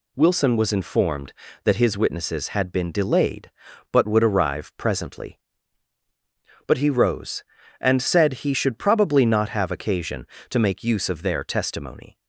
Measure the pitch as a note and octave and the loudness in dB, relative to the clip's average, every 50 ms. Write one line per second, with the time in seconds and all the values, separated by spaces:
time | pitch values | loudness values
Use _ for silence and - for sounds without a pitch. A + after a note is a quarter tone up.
0 | _ _ _ C3 D3 F3 F3+ - - B2+ A#2+ A2 A2 G2+ G#2 G2 F2+ - - A#2 | _ _ _ 2 2 2 4 2 0 2 2 2 0 0 0 -2 -4 0 0 0
1 | G2 E2 D2 C#2+ C#2 B1+ - - - - - _ _ A2 G2 G2 A#2+ A2+ G#2 G2+ | 2 2 -2 -4 -8 -12 -16 -20 -20 -20 -20 _ _ 0 2 4 2 0 2 0
2 | G#2+ - - E2+ - - E2+ D2+ - - - G#2 F#2+ F2+ - F#2 F2 E2+ D#2+ G#2 | 0 0 0 -4 -6 -6 -6 -6 -6 -4 -4 -4 -4 -2 -2 -4 -4 -2 -2 -2
3 | G2 G#2 D3+ F#3 C#3+ E2 - - - - _ _ - - - - _ _ - B2 | -2 0 2 2 0 0 -2 -8 -16 -20 _ _ -20 -20 -20 -20 _ _ 0 2
4 | - G#2+ G#2 A2 A2+ A2 G2 F#2+ D#2+ C#2+ C#2 D2+ D2+ - _ - - A2+ G2+ - | 2 4 2 2 4 4 2 2 0 0 -2 -6 -10 -12 _ -4 -2 -2 -2 -2
5 | F2 C#2+ - - G#1 G#1+ - _ _ _ _ _ _ _ _ _ _ _ _ _ | -6 -8 -10 -12 -12 -12 -14 _ _ _ _ _ _ _ _ _ _ _ _ _
6 | _ _ _ _ _ _ _ _ _ _ - _ _ - D3+ B2+ C#3+ D3 C3+ B2 | _ _ _ _ _ _ _ _ _ _ -20 _ _ -2 0 2 2 0 4 4
7 | A2+ F#2 D2+ C#2 D2 - - - - _ _ _ _ - _ _ - B2+ C3+ B2+ | 2 2 2 -4 -8 -12 -12 -12 -14 _ _ _ _ -20 _ _ 0 2 2 2
8 | - - - E3+ D#3+ D3 C3+ - - C#3+ C3+ - - C3+ A2+ _ - G3+ G3 G3+ | 0 2 4 4 4 4 0 -4 -4 -4 -4 0 -2 -2 -4 _ 0 0 2 2
9 | G#3 D#3 D3 C#3 B2 A2+ A2 G#2+ G#2+ G#2 - A2 F#2+ F2 F2+ - - A2 G2 F2+ | 2 4 4 4 4 4 2 0 0 -2 -2 -2 -2 -2 -4 -4 -2 -2 -2 -2
10 | E2+ - D2 B1+ A#1+ _ - - - _ - B2 A2 G2+ F#2+ - - A#2 A2+ G2 | -2 -6 -8 -10 -10 _ -20 -20 -16 _ 0 2 2 2 0 -2 -2 -2 -2 -2
11 | - - F2+ D#2 E2+ F#2+ E2+ C#2+ C#2 - - A2+ F2+ - - - C#2+ C2 - - | -2 -4 -4 -2 -2 -2 -2 -2 -4 -4 -4 -4 -4 -4 -6 -8 -8 -8 -12 -14
12 | - - _ _ _ | -18 -20 _ _ _